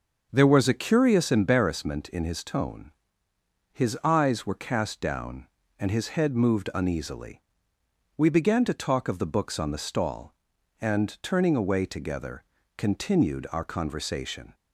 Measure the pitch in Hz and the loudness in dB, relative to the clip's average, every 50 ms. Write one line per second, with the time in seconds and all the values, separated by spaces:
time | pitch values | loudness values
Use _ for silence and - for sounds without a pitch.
0 | _ _ _ _ _ _ 110 123 139 139 143 139 117 127 123 - - - 220 233 | _ _ _ _ _ _ 4 6 8 8 8 6 6 4 0 0 2 2 4 6
1 | 262 254 220 180 - - 135 110 98 - 127 127 107 82 76 - - 76 73 76 | 6 6 4 4 4 4 2 2 4 4 4 4 4 2 0 -2 -6 -4 -4 -4
2 | - - - 87 80 82 85 - - - - 139 90 64 53 53 52 - _ _ | -8 -6 -6 -4 -4 -4 -4 -6 -8 -6 -6 -4 -4 -6 -8 -14 -18 -20 _ _
3 | _ _ _ _ _ _ _ _ _ _ _ _ _ _ _ - 131 110 117 - | _ _ _ _ _ _ _ _ _ _ _ _ _ _ _ -2 -2 -2 -2 -2
4 | - 156 160 160 147 135 120 110 - 104 95 _ - - 131 110 107 - - _ | 0 2 4 4 4 2 0 -2 -4 -6 -6 _ -6 -4 -2 -2 -2 -4 -6 _
5 | - 80 69 65 60 60 62 64 64 _ _ _ _ _ _ _ 101 98 104 113 | -4 -4 -4 -4 -8 -10 -12 -14 -16 _ _ _ _ _ _ _ -4 -2 0 -2
6 | 110 - - 170 156 147 127 117 120 120 113 104 95 - - 92 92 90 85 80 | -2 -2 -2 -2 -2 0 2 2 2 2 2 0 -2 -4 -4 -2 0 0 0 -2
7 | 73 - 67 58 58 57 - _ _ _ _ _ _ _ _ _ _ _ _ _ | -4 -8 -12 -12 -12 -16 -18 _ _ _ _ _ _ _ _ _ _ _ _ _
8 | _ _ _ - 151 165 147 170 156 208 214 247 247 - - - - - 131 127 | _ _ _ 0 2 4 4 4 2 4 2 2 2 0 -2 -4 -2 -2 -2 0
9 | - - 101 87 101 78 - 104 95 - - - 80 76 73 76 - - - 110 | 0 -4 -4 -4 -4 -2 -2 -2 -2 -2 -6 -4 -4 -4 -4 -6 -8 -6 -2 -2
10 | 90 73 60 57 64 - _ _ _ _ _ _ _ _ _ _ 113 110 104 104 | -2 -2 -4 -8 -12 -18 _ _ _ _ _ _ _ _ _ _ -4 -2 0 0
11 | 104 98 - _ - - 190 180 185 180 156 123 101 90 98 95 95 - - 82 | 0 -2 -4 _ -6 -2 0 2 2 2 2 2 0 0 0 0 0 -2 -6 -10
12 | 69 76 71 67 64 64 62 - _ _ _ _ _ _ _ - - 104 98 _ | -6 -6 -6 -6 -8 -10 -12 -14 _ _ _ _ _ _ _ -2 0 0 0 _
13 | - - 202 175 117 78 69 - 65 - - 82 85 - - 92 80 73 71 78 | -2 0 2 4 4 2 0 -6 -8 -6 -6 -6 -6 -4 -6 -6 -4 -4 -6 -6
14 | - - 85 69 65 - - - 60 58 _ _ _ _ | -6 -6 -6 -6 -6 -8 -12 -12 -14 -20 _ _ _ _